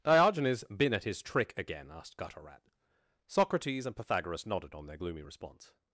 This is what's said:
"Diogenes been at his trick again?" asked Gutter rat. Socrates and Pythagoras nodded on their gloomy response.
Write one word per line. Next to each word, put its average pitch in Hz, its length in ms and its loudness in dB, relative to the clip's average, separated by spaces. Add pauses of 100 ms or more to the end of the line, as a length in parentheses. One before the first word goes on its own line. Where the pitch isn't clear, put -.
"Diogenes 160 600 6 (120)
been 131 180 4
at 101 100 0
his 104 180 -4
trick - 360 0
again?" 76 340 -10
asked - 260 -16
Gutter 85 240 -10
rat. 73 220 -18 (640)
Socrates 143 600 0
and 120 100 -6
Pythagoras 87 500 -2
nodded 92 280 -4
on 76 120 -12
their 76 120 -12
gloomy 80 280 -6
response. - 540 -18 (180)